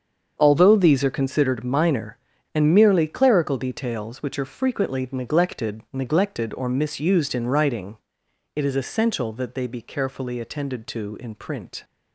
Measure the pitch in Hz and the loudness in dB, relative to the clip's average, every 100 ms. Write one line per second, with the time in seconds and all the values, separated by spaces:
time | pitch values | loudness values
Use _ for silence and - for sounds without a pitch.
0 | _ _ _ - 151 143 185 214 175 135 | _ _ _ 2 4 6 6 8 6 4
1 | 135 - 135 - 131 123 123 135 170 143 | 2 0 -2 0 0 0 -2 0 2 0
2 | 110 - _ _ _ 156 151 185 214 185 | -4 -16 _ _ _ 0 4 6 6 4
3 | 156 - 269 202 151 131 127 123 123 113 | 0 2 4 4 2 -2 -4 -4 -6 -4
4 | 107 120 139 - 135 - 262 - 190 131 | -6 -6 -6 -6 -8 -2 -2 0 -2 -2
5 | 127 131 123 156 175 - 110 110 - 131 | -4 -6 0 0 0 -2 -6 -6 -10 -6
6 | 127 160 202 - 113 - 127 131 151 - | 0 0 0 -4 -6 -4 -2 -2 -2 -2
7 | 156 190 143 127 120 143 151 117 92 113 | 0 0 0 -4 0 0 0 -2 -8 -14
8 | _ _ _ _ _ - 143 135 127 - | _ _ _ _ _ -4 -2 -2 -4 -2
9 | 226 - 117 110 123 - 123 120 - - | -2 0 -6 -4 -8 -6 -6 -8 -8 -4
10 | 135 - 127 123 113 147 143 127 113 117 | -4 -4 -6 -6 -8 -6 -6 -6 -8 -8
11 | 104 107 120 107 - 135 92 - _ _ | -8 -8 -10 -12 -8 -8 -8 -16 _ _
12 | _ | _